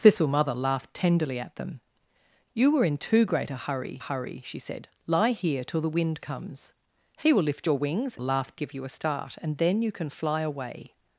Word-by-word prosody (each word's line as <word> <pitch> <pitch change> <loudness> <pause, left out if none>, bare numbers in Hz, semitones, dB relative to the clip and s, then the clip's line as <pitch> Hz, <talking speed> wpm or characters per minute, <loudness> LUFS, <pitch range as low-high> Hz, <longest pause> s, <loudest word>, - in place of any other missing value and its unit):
Thistle 200 -8 +9
Mother 145 -2 +2
laughed 135 +1 -1
tenderly 170 -7 +2
at 125 - -8
them. 175 -7 -7 0.8
"You 265 +5 +6
were 295 -5 +5
in 145 -4 +2
too 225 +9 +5
great 165 -9 0
a - - -4
hurry 130 0 -5
hurry," 130 -1 -6
she - - -8
said. - - -9 0.2
"Lie 190 +9 +4
here 165 - -1
till 160 +5 -2
the 160 - 0
wind 160 -1 0
comes. - - -8 0.4
He 310 0 +5
will 190 - +5
lift 150 +3 -1
your 150 -3 +4
wings 180 - -1
laughed 135 +3 -1
give 150 - -5
you 135 0 -6
a 135 - -7
start, 150 0 -3
and 155 -2 -3
then 175 +8 +3
you 230 -1 +1
can 170 -7 -5
fly 155 +1 -1
away. 140 -6 -6
155 Hz, 205 wpm, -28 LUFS, 135-175 Hz, 0.8 s, Thistle